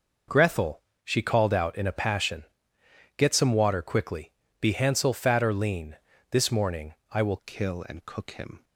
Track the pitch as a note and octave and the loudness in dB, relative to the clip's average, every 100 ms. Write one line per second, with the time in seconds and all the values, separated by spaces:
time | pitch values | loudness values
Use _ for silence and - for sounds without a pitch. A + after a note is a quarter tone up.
0 | _ _ _ C#3 E3 - E2+ - _ _ | _ _ _ 4 4 2 -4 -6 _ _
1 | - A#2 - A#2 G#2+ G2 E2+ - G2 - | -4 -2 2 4 4 2 0 -2 -4 -2
2 | A2 G2+ - D#2+ - _ _ _ _ - | -2 -2 -4 -6 -14 _ _ _ _ -20
3 | _ - C#3+ - C3+ A2 G#2+ F#2 - A2+ | _ 0 2 4 4 4 4 2 0 -2
4 | - E2 - _ _ _ A2 G2 C3+ C3 | -2 -10 -10 _ _ _ 0 2 0 2
5 | C#3 A#2 B2+ A#2+ A#2 G2+ G#2+ F2+ D#2 - | 0 0 2 2 2 0 -2 -4 -8 -16
6 | _ _ _ B2+ - A2 G2 E2+ D2+ - | _ _ _ 0 2 0 0 -4 -10 -16
7 | _ G#2+ G#2+ F#2+ - - F#2+ F2 - E2 | _ -2 0 -2 -8 -6 -6 -4 -10 -14
8 | - - - - - - _ | -10 -12 -12 -12 -14 -14 _